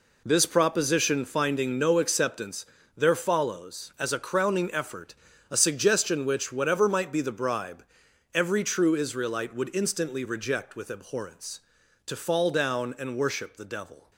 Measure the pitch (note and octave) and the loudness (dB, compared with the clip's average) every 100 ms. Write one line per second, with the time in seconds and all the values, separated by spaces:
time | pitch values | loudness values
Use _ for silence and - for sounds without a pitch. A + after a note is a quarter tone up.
0 | _ _ A2+ E3 D#3+ E3+ D#3+ E3 C#3 D#3+ | _ _ 2 2 4 4 4 2 2 2
1 | - C#3+ B2+ D#3 C#3+ C#3 C3 B2+ D#3 E3+ | 2 0 0 0 0 0 0 2 4 4
2 | D3+ - C#3 - G2+ - - _ _ - | 4 2 0 -2 -10 -10 -14 _ _ 2
3 | D3+ D#3+ - E3+ C3+ F#2 F2+ - - - | 2 2 2 2 0 -4 -12 -14 -16 -6
4 | C3+ C3+ - F#3 G3 G3 F3 D#3+ - F2+ | -4 -4 0 2 2 2 0 -4 -6 -12
5 | E2+ - _ - _ - E3+ C#3+ G3 G#3+ | -14 -20 _ -20 _ 2 2 4 4 4
6 | - D#3 C3+ C3+ - B2+ C#3+ F3+ G#3 F#3+ | 0 0 0 -2 -4 -2 0 4 4 2
7 | F3+ D3+ C3 G#2+ B2+ A#2 F#2 F2+ _ _ | 0 -2 -4 -2 -2 -2 -6 -12 _ _
8 | _ _ _ E3 F3 G#3 G3 - E3 D#3+ | _ _ _ 0 2 0 0 2 4 4
9 | C#3+ B2+ A#2+ A2+ A2+ A#2 B2+ F#3 G3+ - | 0 -2 -2 -2 -4 -4 -2 0 -2 -2
10 | D#3+ C3 A#2+ A2+ A2+ B2+ - - G#2 G2+ | -4 -4 -4 -4 -2 -2 -4 -12 -10 -10
11 | - B2+ F#2+ D#2+ - - _ _ _ _ | -6 -6 -6 -10 -14 -14 _ _ _ _
12 | - B2+ - E3+ F3 D3+ C#3 B2 B2 B2 | -12 -8 0 2 2 2 0 0 -4 -6
13 | C3 A#2+ C#3 - F#2+ - G2+ G#2+ F#2+ D#2+ | -6 -2 -2 -2 -8 -14 -10 -10 -10 -18
14 | _ | _